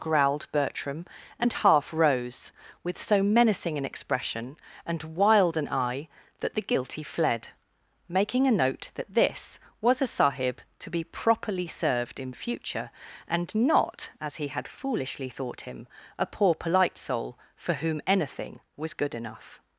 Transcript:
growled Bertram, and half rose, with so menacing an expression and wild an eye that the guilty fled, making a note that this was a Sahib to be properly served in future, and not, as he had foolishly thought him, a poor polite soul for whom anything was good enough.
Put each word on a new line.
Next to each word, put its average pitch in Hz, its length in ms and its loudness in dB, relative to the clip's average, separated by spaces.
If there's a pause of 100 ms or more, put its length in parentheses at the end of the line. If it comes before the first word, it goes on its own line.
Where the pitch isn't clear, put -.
growled 147 500 2
Bertram, 147 540 -2 (340)
and 240 140 0
half 160 400 4
rose, 131 580 0 (320)
with 175 180 -4
so 202 220 4
menacing 208 540 4
an 139 80 -2
expression - 720 -4 (280)
and 160 300 -4
wild 196 400 6
an 151 140 0
eye 131 400 -2 (320)
that - 140 -2
the 220 60 0
guilty 156 420 -2
fled, 135 460 0 (600)
making 208 360 2
a 247 120 6
note 135 380 0
that - 180 -8
this - 480 0 (180)
was 247 220 2
a 175 60 0
Sahib 131 520 0 (200)
to - 100 -10
be 165 160 -2
properly 196 600 0
served 123 520 -2
in 131 140 -6
future, - 560 -6 (380)
and 170 280 -4
not, 240 640 0
as 151 160 -8
he 143 140 -6
had 131 180 -6
foolishly 143 600 -4
thought 123 340 -8
him, 123 240 -14 (320)
a 185 80 0
poor 185 300 2
polite 180 420 0
soul 123 400 -4 (180)
for - 180 -4
whom 156 340 -2
anything - 520 -2 (160)
was 156 200 -6
good 143 180 -2
enough. 117 480 -10 (180)